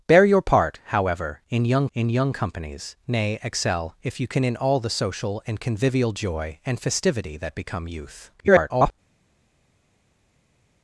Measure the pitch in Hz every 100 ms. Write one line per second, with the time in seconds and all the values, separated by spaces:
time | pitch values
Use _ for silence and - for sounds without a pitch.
0 | - 165 202 196 - 123 80 - - 107
1 | 92 87 78 76 _ 120 120 131 139 123
2 | 117 120 139 127 101 - 78 71 - -
3 | - 120 104 107 131 - 117 87 82 _
4 | 135 - 123 147 127 117 135 139 113 -
5 | 104 - - 101 - 107 123 104 135 131
6 | 120 98 101 80 78 78 - 120 131 -
7 | 190 120 78 76 80 - 87 92 85 82
8 | 71 - - _ 196 180 151 127 123 _
9 | _ _ _ _ _ _ _ _ _ _
10 | _ _ _ _ _ _ _ _